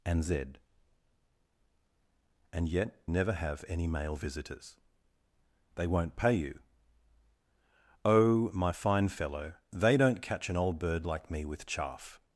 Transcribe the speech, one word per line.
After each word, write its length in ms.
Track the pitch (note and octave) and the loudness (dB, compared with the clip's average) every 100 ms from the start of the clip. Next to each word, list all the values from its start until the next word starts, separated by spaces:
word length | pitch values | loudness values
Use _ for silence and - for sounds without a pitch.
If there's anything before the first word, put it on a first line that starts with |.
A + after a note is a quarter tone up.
and 180 | - E2+ | 2 0
'Z.' 340 | D#2+ D#2 C2+ C2+ _ _ _ _ _ _ _ _ _ _ _ _ _ _ _ _ _ _ _ | 2 -2 -4 -14 _ _ _ _ _ _ _ _ _ _ _ _ _ _ _ _ _ _ _
And 160 | E2 E2+ | -2 0
yet 320 | F2 G#2 - - | 0 -2 -6 -2
never 240 | F2 F#2+ | 0 0
have 300 | F2+ D#2+ D2+ - | -2 -4 -6 -6
any 180 | E2+ E2 | -4 -2
male 300 | D#2+ D2+ D2 | -2 -4 -6
visitors." 640 | D2+ D2 - - - - _ _ _ _ _ _ _ _ _ | -6 -8 -10 -14 -16 -20 _ _ _ _ _ _ _ _ _
"They 120 | - F2 | -6 0
won't 300 | F2 E2+ - | 0 -2 0
pay 180 | A#2+ | 2
you." 260 | A2+ C#2 - _ _ _ _ _ _ _ _ _ _ _ _ _ _ | 2 -2 -10 _ _ _ _ _ _ _ _ _ _ _ _ _ _
"Oh, 460 | G#2 A2 A2+ A2+ A2+ | 4 6 8 4 2
my 200 | G2 F2+ | 0 0
fine 360 | E2+ G#2 G2+ G2 | 0 2 2 2
fellow, 460 | - D2 D2 D#2 - _ | 0 -6 -6 -10 -14 _
they 260 | F2+ A2 C3+ | 2 4 6
don't 260 | C3 G#2 | 4 2
catch 260 | - G#2 - | -4 -6 -2
an 80 | F2+ | 0
old 220 | F#2 D#2+ | 0 0
bird 260 | E2+ E2 | -2 -2
like 260 | E2+ D#2 - | -2 -6 -6
me 140 | D#2 | -8
with 220 | D2+ D2+ - | -6 -10 -8
chaff. 540 | - C#2+ B1+ - - _ | -6 -6 -8 -18 -20 _